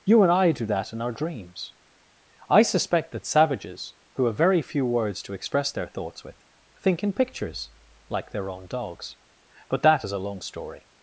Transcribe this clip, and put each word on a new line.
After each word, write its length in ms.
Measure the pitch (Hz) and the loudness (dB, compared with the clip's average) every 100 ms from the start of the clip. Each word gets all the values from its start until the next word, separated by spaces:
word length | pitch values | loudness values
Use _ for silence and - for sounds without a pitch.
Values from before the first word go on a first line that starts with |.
You 200 | - 226 | 6 6
and 80 | 180 | 6
I 200 | 180 185 | 6 4
do 140 | 147 | 2
that 280 | 107 98 104 | 0 -2 -2
in 80 | 113 | -6
our 100 | 120 | -6
dreams. 640 | 117 165 143 87 - - _ _ _ _ _ _ _ - | -4 -6 -6 -12 -14 -16 _ _ _ _ _ _ _ 4
I 140 | 196 | 6
suspect 480 | 226 196 - 170 - | 6 2 0 -2 -2
that 140 | 110 | -10
savages, 680 | - 151 156 127 95 92 - _ _ | 0 4 4 2 -6 -12 -16 _ _
who 100 | - | 0
have 100 | 120 | 0
very 280 | 107 175 185 | 2 2 2
few 200 | - 143 | 0 -2
words 380 | 127 120 107 98 | 0 0 -2 -4
to 120 | - | -10
express 380 | 98 - 139 139 | -10 -4 -2 -2
their 160 | - 87 | -6 -6
thoughts 380 | - 82 - | -6 -8 -10
with, 140 | - - _ _ _ _ | -18 -18 _ _ _ _
think 220 | 196 175 | -2 0
in 100 | 208 | -2
pictures, 580 | 190 254 - 87 - - - _ _ _ | 0 -2 -2 -8 -8 -14 -18 _ _ _
like 220 | 104 - | -6 -4
their 180 | 110 95 | -6 -6
own 200 | 92 92 | -8 -8
dogs. 480 | 123 101 85 - - _ _ _ - - | -8 -8 -10 -16 -18 _ _ _ -20 -6
But 140 | 131 | 2
that 240 | 156 151 | 4 4
is 80 | 101 | -2
a 60 | 98 | -4
long 240 | 98 98 | -6 -8
story. 480 | - 85 78 76 _ _ | -10 -10 -12 -14 _ _